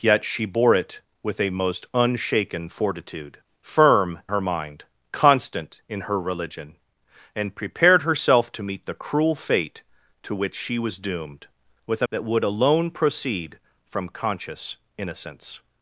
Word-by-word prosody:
Yet 105 -2 +5
she 110 - -2
bore 115 +4 +4
it - - -1 0.2
with - - -5
a 100 - +1
most 90 -1 -3
unshaken 115 -8 +1
fortitude, 85 -7 -6 0.2
firm 100 - +5
her 100 0 -1
mind; 80 -5 -5 0.3
constant 140 -4 +3
in 100 -2 -6
her 100 0 -2
Religion; 85 -4 -7 0.6
and 100 -2 -4
prepared 175 - +6
herself 145 -7 +3
to 105 - -8
meet 100 -1 -7
the - - -7
cruel 155 +2 0
fate - - -2 0.4
to 105 - -5
which 100 0 -3
she 120 - -3
was 115 -5 -4
doomed, 85 -7 -7 0.4
with 115 +1 -3
a 125 - +3
that - - -4
would 115 +1 0
alone 145 +11 +3
proceed 135 - -2 0.3
from 95 -3 -6
conscious - - -6 0.2
Innocence. - - -10
105 Hz, 145 wpm, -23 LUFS, 90-125 Hz, 0.6 s, prepared